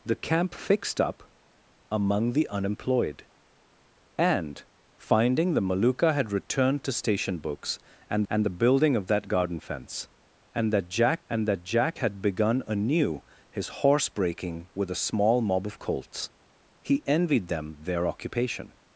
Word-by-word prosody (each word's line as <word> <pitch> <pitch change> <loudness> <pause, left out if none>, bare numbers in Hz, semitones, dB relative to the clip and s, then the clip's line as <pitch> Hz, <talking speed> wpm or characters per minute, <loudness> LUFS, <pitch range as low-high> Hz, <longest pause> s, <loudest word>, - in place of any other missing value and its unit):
The 115 0 0
camp 170 +2 0
fixed 200 0 0
up, - - 0 0.7
Among 105 +3 +1
the 155 +1 +2
unemployed, 100 - -1 1.0
and, 75 -3 +1 0.3
finding 130 +10 +2
the - - +3
Maluka 120 - +3
had 135 -8 -1
returned 130 +7 +1
to 135 - -2
station 100 -7 0
books 75 -1 -4 0.3
and 105 0 +1
and 105 0 +1
the 95 -4 -2
building 135 - +5
of 95 -4 -3
that 105 -1 0
garden 90 -2 0
fence, 65 -4 -8 0.5
and 110 -2 0
that 100 -4 +1
Jack 120 - +2
and 110 -2 -1
that 100 -4 0
Jack 120 - +1
had 100 -6 -2
begun 110 +5 +2
anew 110 - +1 0.3
his - - -5 0.2
horse 145 +1 +5
breaking 85 -2 -4
with 100 -1 -2
a - - -2
small 110 +3 +3
mob 95 -1 0
of 105 - -8
colts, - - -5 0.5
he 140 +1 +1
envied 145 - +2
them 80 -2 -5
their 85 +2 -2
occupation. 120 0 -3
110 Hz, 150 wpm, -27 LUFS, 95-130 Hz, 1.0 s, building